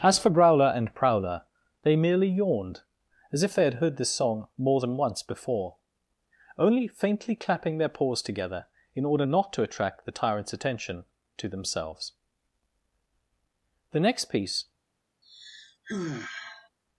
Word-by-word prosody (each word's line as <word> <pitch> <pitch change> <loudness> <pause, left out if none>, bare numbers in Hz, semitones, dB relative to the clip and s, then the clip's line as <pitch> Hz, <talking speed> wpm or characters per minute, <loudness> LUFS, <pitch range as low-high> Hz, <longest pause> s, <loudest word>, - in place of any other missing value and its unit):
As 190 +1 +8
for 190 - +4
Growler 160 -5 +7
and 115 -3 -3
Prowler, 95 -9 +1 0.4
they 150 0 +5
merely 175 +4 +4
yawned, 180 - -1 0.5
as 140 - +1
if 200 0 +1
they - - +5
had 140 - +1
heard 165 -4 0
this 125 -2 0
song 110 -2 0
more 135 +1 +3
than 125 0 -3
once 145 - -1
before, - - -5 0.8
only 240 +2 +4
faintly 210 +3 -2
clapping 170 -5 -2
their 155 -2 +1
paws 125 -5 -1
together 95 -4 -6 0.3
in 135 - -2
order 145 -1 +2
not 195 +8 +1
to - - -1
attract - - -4
the - - -9
tyrant's 105 -2 -2
attention 105 -10 -5 0.3
to - - -6
themselves. 90 -4 -6 1.8
The 155 - +1
next 230 +5 +2
piece - - -2
140 Hz, 135 wpm, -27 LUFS, 110-180 Hz, 1.8 s, As